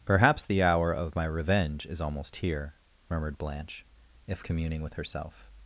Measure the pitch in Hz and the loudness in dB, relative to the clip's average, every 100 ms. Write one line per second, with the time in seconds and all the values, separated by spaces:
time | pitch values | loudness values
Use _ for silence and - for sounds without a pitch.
0 | - 98 127 151 - 98 90 85 85 82 | 4 6 6 4 2 4 6 6 4 0
1 | 85 85 80 82 78 101 78 73 - 76 | -2 -2 -2 -2 2 2 2 -4 -8 -6
2 | 76 73 71 - 90 76 73 - _ _ | -4 -4 -8 -4 -2 -2 -6 -14 _ _
3 | _ 82 78 71 76 73 78 - - - | _ -4 -4 -4 -6 -6 -10 -14 -18 -20
4 | - - - 95 - 82 80 78 78 - | -20 -20 -10 -8 -4 -2 -2 -4 -6 -6
5 | - - 78 - - - | -6 -6 -10 -14 -20 -20